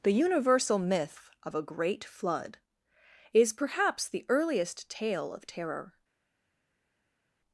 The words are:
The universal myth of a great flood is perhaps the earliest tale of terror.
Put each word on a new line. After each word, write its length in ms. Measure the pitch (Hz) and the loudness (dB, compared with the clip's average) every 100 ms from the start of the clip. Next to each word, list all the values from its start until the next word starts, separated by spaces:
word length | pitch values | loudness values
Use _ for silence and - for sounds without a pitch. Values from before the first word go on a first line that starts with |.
The 100 | 202 | 2
universal 640 | 208 349 349 254 254 - 202 | 2 2 2 4 2 2 0
myth 500 | 180 185 147 - - _ | 2 0 -2 -8 -20 _
of 100 | 156 | -8
a 80 | 156 | -6
great 420 | 147 160 170 208 | -6 -4 -2 -2
flood 540 | - - 185 151 - - _ _ _ _ - - - | -10 -6 -2 -2 -6 -16 _ _ _ _ -20 -20 4
is 180 | 220 226 | 6 6
perhaps 560 | - 285 359 392 - - | 2 -4 2 0 0 -6
the 180 | - - | -6 0
earliest 600 | 262 330 240 175 - - | 0 2 0 -2 -6 -14
tale 460 | - 220 175 143 | -6 -4 -4 -6
of 100 | - | -10
terror. 540 | - - 165 147 175 _ _ _ _ _ _ _ _ _ _ _ _ _ _ _ _ | -12 -10 -8 -8 -10 _ _ _ _ _ _ _ _ _ _ _ _ _ _ _ _